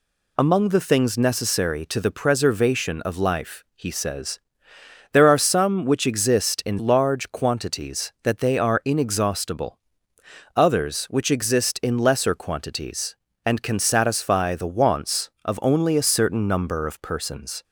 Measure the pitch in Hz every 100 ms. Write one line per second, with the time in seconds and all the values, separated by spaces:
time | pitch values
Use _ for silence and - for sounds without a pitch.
0 | _ _ _ - 143 190 208 185 - 135
1 | 123 117 127 120 117 - 90 78 80 113
2 | 95 - 147 139 143 104 120 131 - 80
3 | - 87 95 85 - - _ _ 90 -
4 | - 69 - - _ _ _ - - -
5 | _ 143 151 147 - 180 196 196 127 143
6 | 135 107 113 113 - - 104 101 113 123
7 | 135 135 - - 127 120 80 - 69 67
8 | - _ 117 113 127 131 117 113 135 151
9 | 120 101 104 95 - 78 69 _ _ _
10 | _ _ - - - - 165 110 73 -
11 | - 131 - 135 107 127 - - 123 120
12 | 123 135 107 90 - 76 73 - 65 -
13 | - - _ _ 117 117 - 107 - 117
14 | 113 110 - 95 90 90 87 95 131 73
15 | - - - _ - 107 131 151 165 151
16 | - - 113 110 101 92 87 82 78 -
17 | - 82 - 69 71 - _